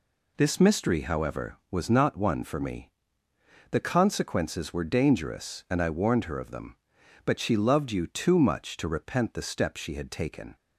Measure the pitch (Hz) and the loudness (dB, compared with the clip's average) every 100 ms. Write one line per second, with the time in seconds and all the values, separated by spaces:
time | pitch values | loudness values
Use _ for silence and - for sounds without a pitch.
0 | _ _ _ - 147 - 180 - - 82 | _ _ _ 0 0 6 6 6 0 -2
1 | 65 80 78 67 57 - _ 90 80 120 | 0 -2 -2 -4 -10 -12 _ -4 2 4
2 | 143 87 101 65 58 76 69 60 - _ | 4 0 -2 -2 -4 -6 -6 -8 -14 _
3 | _ _ _ _ _ - _ 123 - 175 | _ _ _ _ _ -20 _ -4 0 2
4 | 202 - - - 78 - 76 87 82 123 | 2 2 -2 -2 -2 -6 -6 -4 0 2
5 | 143 107 69 53 - - _ 90 82 78 | 4 4 0 -8 -12 -16 _ -2 0 0
6 | 107 120 90 69 60 60 57 _ _ _ | 2 0 -2 -8 -8 -12 -14 _ _ _
7 | _ - - 113 - 110 107 147 139 98 | _ -8 -4 -4 0 2 4 2 0 -4
8 | 82 - - 180 120 67 - - 85 80 | -4 -2 2 6 4 2 -8 -8 -4 -4
9 | - 131 110 - - - 80 - - 73 | -2 -2 -2 -4 -10 -4 -4 -4 -10 -8
10 | 69 - 80 - 53 52 _ | -10 -6 -6 -6 -16 -18 _